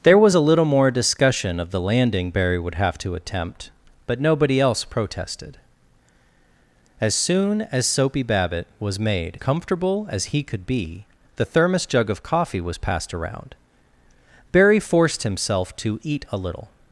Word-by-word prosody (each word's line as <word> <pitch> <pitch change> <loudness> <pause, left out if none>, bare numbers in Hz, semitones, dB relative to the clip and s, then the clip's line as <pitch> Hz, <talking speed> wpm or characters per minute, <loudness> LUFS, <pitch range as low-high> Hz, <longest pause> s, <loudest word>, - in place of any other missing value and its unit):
There 180 +4 +9
was 210 -2 +7
a 175 - +6
little 160 +2 +5
more 135 -2 +4
discussion 125 -7 +1
of 85 +1 -7
the 95 - -2
landing 100 -3 0
Barry 90 -1 0
would 85 -1 -7
have 90 -3 -1
to 90 +2 -6
attempt, 90 -2 -8 0.4
but 120 +1 -3
nobody 150 -3 +3
else 130 -4 +2
protested. - - -7 1.4
As 110 -2 +1
soon 200 +4 +1
as 130 -3 0
Soapy 135 +2 +1
Babbitt 90 -7 -2
was 100 -2 -4
made 100 -6 -3
comfortable 185 +8 -2
as 95 -1 -3
he 145 +4 -2
could 95 -10 -9
be, 100 -6 -5 0.3
the - - -1
thermos 175 +2 +2
jug 115 -5 +1
of 105 - -5
coffee 160 - -1
was 85 -1 -7
passed - - -5
around. - - -9 1.0
Barry 200 +4 +7
forced 170 -4 +2
himself 95 -3 -2
to 110 -1 -4
eat 150 -2 -5
a 100 - -3
little. 90 -3 -9
120 Hz, 160 wpm, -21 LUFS, -, 1.4 s, There